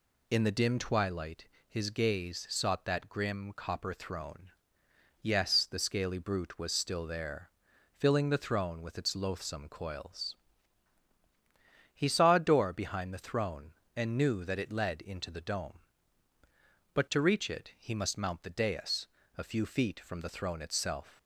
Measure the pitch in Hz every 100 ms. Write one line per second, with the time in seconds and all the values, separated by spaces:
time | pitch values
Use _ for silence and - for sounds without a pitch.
0 | _ _ _ 113 110 104 120 123 - 113
1 | 95 87 78 80 - _ _ 113 104 107
2 | 113 101 87 85 - - 107 92 - 90
3 | - 104 101 101 101 - - 87 95 87
4 | - 87 76 - 92 _ _ _ _ _
5 | _ _ 110 104 92 - - 92 - 104
6 | 92 92 95 98 87 - 85 - - 90
7 | 82 82 78 73 90 _ _ _ _ _
8 | 139 143 143 143 - 110 90 82 82 -
9 | - 95 98 90 - 76 71 - 82 73
10 | - - - - _ _ _ _ _ _
11 | _ _ _ _ _ _ _ - _ _
12 | 143 - 170 175 165 147 95 87 98 98
13 | 92 92 - 117 98 76 80 - _ -
14 | 113 120 143 104 87 95 98 107 104 78
15 | - 92 - 85 85 101 76 - _ _
16 | _ _ _ _ _ _ _ _ _ -
17 | 135 147 160 208 - 80 - - - 107
18 | 95 - 98 87 92 87 110 85 - -
19 | - _ _ - 87 113 107 - 117 -
20 | - 87 82 - 95 82 76 - 92 73
21 | - -